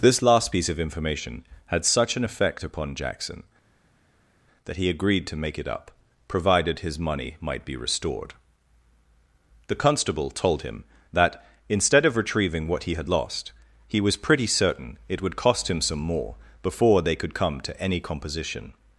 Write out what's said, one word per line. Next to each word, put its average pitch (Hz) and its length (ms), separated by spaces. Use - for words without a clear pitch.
This 123 220
last 117 280
piece 90 200
of 80 100
information 78 640
had 85 180
such - 320
an 123 80
effect 101 400
upon 76 320
Jackson, - 480
that 90 100
he 92 120
agreed 90 380
to 78 100
make 78 220
it 73 80
up, - 240
provided 87 500
his 78 200
money 76 420
might 69 240
be 67 100
restored. 62 600
The 101 80
constable 90 560
told 82 320
him, 55 220
that, 87 300
instead 139 360
of 135 120
retrieving 85 520
what 87 160
he 85 100
had 80 160
lost, - 420
he 110 120
was 101 180
pretty 139 280
certain 82 540
it 92 140
would 92 140
cost - 340
him 82 100
some 76 200
more 76 340
before 101 400
they 82 140
could 85 180
come 76 280
to - 200
any 92 180
composition. 73 760